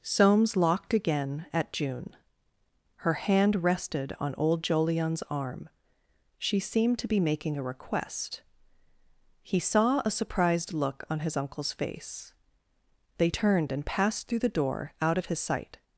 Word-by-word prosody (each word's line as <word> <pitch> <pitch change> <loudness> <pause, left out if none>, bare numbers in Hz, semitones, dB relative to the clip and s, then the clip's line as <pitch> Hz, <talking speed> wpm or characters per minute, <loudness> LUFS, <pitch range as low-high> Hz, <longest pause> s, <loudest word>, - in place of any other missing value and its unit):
Soames 210 +1 +5
locked 175 +5 +2
again 150 -7 0
at 165 -2 -1
June. 135 -5 -5 0.8
Her 165 - +1
hand 200 +2 +3
rested 175 -6 -1
on 145 -1 -3
old 160 +2 +1
Jolyon's 160 0 +1
arm; 140 -3 -6 0.7
she 205 - +1
seemed 230 +5 +1
to - - -3
be 215 -2 +2
making 155 -3 0
a 140 - -4
request. 130 0 -5 1.0
He 185 - 0
saw 225 - +3
a 220 - +2
surprised 175 -5 +1
look 140 -3 -2
on 155 0 -2
his 155 -1 -3
uncle's 140 +1 -3
face; - - -7 0.8
they 170 0 +4
turned 170 -6 +2
and 145 +2 -4
passed 200 +3 0
through 235 -2 -1
the 245 - +3
door 145 - -2
out 165 +3 +2
of 185 - -3
his 170 -2 -2
sight. - - -3
165 Hz, 145 wpm, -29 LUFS, 150-200 Hz, 1.0 s, Soames